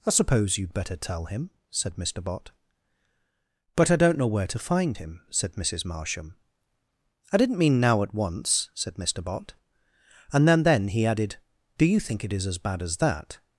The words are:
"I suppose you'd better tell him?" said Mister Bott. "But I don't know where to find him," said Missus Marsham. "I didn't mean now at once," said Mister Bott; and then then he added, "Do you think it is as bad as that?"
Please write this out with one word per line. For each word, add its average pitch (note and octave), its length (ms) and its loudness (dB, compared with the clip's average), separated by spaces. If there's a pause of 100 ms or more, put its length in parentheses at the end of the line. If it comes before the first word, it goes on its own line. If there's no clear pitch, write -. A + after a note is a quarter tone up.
"I - 40 2
suppose A2+ 480 2
you'd F#2+ 160 -6
better F#2+ 220 -6
tell E2 300 -6
him?" A#2 260 -8 (180)
said - 280 -4
Mister F2+ 240 -6
Bott. F2+ 280 -8 (1300)
"But E3+ 160 4
I F3 40 6
don't E3+ 220 4
know B2+ 100 0
where G#2 200 0
to - 120 -6
find F3 380 0
him," D#2+ 340 -12
said - 280 -4
Missus F2 260 -4
Marsham. D#2+ 540 -8 (960)
"I G3+ 40 2
didn't B3 200 2
mean D3 220 6
now A#2 220 4
at G2+ 120 -4
once," - 600 -2
said - 240 -8
Mister F2+ 240 -6
Bott; F#2 340 -8 (760)
and C#3+ 160 6
then E3 160 6
then B2 240 4
he A2 180 0
added, G#2+ 300 0 (420)
"Do D#3 80 6
you G3+ 140 4
think - 240 -6
it G2+ 100 -6
is F#2+ 140 -2
as F2 100 -4
bad F#2 240 -4
as E2+ 160 -6
that?" G2+ 420 -2 (180)